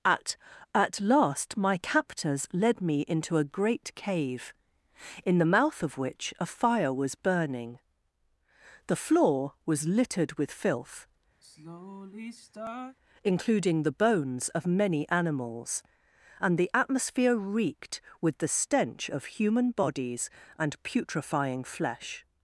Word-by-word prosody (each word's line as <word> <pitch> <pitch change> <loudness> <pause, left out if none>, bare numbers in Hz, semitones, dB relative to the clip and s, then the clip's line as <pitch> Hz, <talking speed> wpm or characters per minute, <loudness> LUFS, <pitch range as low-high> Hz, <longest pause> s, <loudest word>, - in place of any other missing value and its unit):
At - - +3 0.4
at - - +3
last 205 - +3
my 195 -1 +2
captors 170 - 0
led 220 +4 +2
me 155 -5 +1
into 160 +1 -1
a 155 - +4
great 200 +11 -2
cave 145 - -4 0.7
in 180 -1 +4
the 165 -1 +5
mouth 275 - +4
of 150 -6 -4
which 130 -1 -4
a 175 - -1
fire 235 - +2
was 135 0 -2
burning. 135 -11 -2 1.1
The - - +2
floor 145 - +3
was 155 -1 0
littered 180 -5 0
with 145 - -1
filth, - - -3 2.2
including 185 -4 +2
the 155 - -1
bones 150 - +2
of 170 +1 -4
many 175 -5 +1
animals, 140 -10 -1 0.6
and 180 -3 +2
the 180 +1 +2
atmosphere 255 -1 +3
reeked 210 +2 -3 0.2
with - - 0
the - - -1
stench - - +1
of - - -8
human 235 +3 +3
bodies 135 - -2 0.3
and 155 -3 -3
putrefying 140 - -2
flesh. - - -6
175 Hz, 120 wpm, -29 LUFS, 145-215 Hz, 2.2 s, the